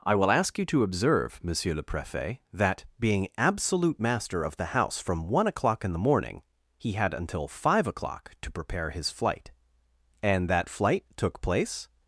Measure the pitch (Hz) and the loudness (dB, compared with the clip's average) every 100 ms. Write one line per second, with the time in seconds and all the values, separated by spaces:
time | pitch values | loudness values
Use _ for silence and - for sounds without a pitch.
0 | - - 135 180 185 - 190 147 101 90 | 2 4 6 4 2 -2 0 2 2 2
1 | 123 120 60 - 87 82 92 76 - 80 | 2 2 0 -6 -4 -2 -2 -2 -4 -6
2 | - 62 71 123 _ 92 98 95 - _ | -4 -6 -6 -8 _ 0 0 0 -10 _
3 | 113 101 95 - 139 196 - 185 170 143 | 0 2 0 0 0 2 0 2 2 2
4 | 113 120 - 90 78 - 85 131 98 - | 0 -2 -2 -2 -2 -4 -2 0 0 -2
5 | - 82 82 143 214 - 120 113 98 85 | -2 -2 0 2 0 2 0 0 -2 0
6 | 117 131 60 50 _ _ _ _ 120 101 | 2 2 0 -12 _ _ _ _ -4 0
7 | 98 73 85 87 73 - 151 208 143 - | 0 0 -4 -4 -4 -2 2 2 0 -4
8 | - 67 - - - - - 90 80 82 | -8 -8 -14 -12 -10 -10 -6 -4 -4 -4
9 | - - 110 - - - _ _ _ _ | -6 -2 -2 -2 -10 -20 _ _ _ _
10 | _ _ 104 95 90 87 - - 104 190 | _ _ 2 2 4 2 0 0 2 2
11 | _ - 92 - - 95 220 - - _ | _ -4 -4 -2 0 0 0 -6 -14 _